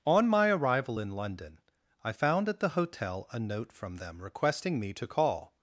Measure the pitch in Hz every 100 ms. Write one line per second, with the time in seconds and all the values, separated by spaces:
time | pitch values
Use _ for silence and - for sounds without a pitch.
0 | - 185 233 214 208 190 135 127 131 110
1 | 104 98 104 92 78 78 _ _ _ _
2 | 117 107 147 175 208 208 190 180 170 -
3 | 95 92 - 117 107 104 110 - 98 90
4 | 87 85 95 - 147 - 185 147 101 98
5 | 113 - 151 85 - _